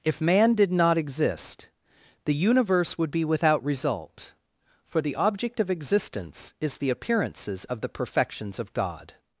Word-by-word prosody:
If 155 0 -1
man 200 +8 +5
did 205 -4 +4
not 170 -2 +4
exist, 150 -1 -3 0.6
the 150 - +2
universe 190 - +3
would 165 -3 -1
be 165 +2 0
without 155 -1 +3
result, 135 - -4 0.5
for 160 - -1
the 150 -3 -3
object 220 +3 -1
of 210 -4 +1
existence 155 - -3
is 155 -3 -3
the 140 - -2
appearances 125 - -2
of 125 -3 -6
the - - -4
perfections 100 -3 -3
of - - -7
God. - - -5
160 Hz, 155 wpm, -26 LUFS, 145-190 Hz, 0.6 s, man